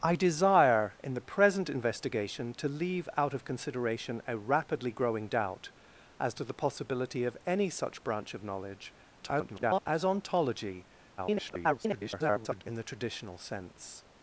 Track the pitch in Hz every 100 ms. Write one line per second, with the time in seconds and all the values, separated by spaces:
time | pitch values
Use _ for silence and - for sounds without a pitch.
0 | 160 170 180 151 190 190 139 110 104 -
1 | 139 123 - - 202 190 180 131 117 -
2 | 127 113 101 - 120 123 147 147 180 180
3 | 165 - 143 139 - 127 - 127 120 113
4 | - 117 - 113 104 147 - 147 123 107
5 | 120 110 107 120 98 95 - - - -
6 | - - 127 - 117 - - - 139 127
7 | 127 131 120 - - 190 196 - - -
8 | - 107 - 107 104 98 98 98 - -
9 | - - - 143 - 98 113 190 - 160
10 | 185 196 - 180 143 110 104 92 - -
11 | - - 196 208 - - - - 220 -
12 | 104 95 151 104 110 95 110 113 110 110
13 | 113 - 107 90 - 104 90 - - -
14 | - -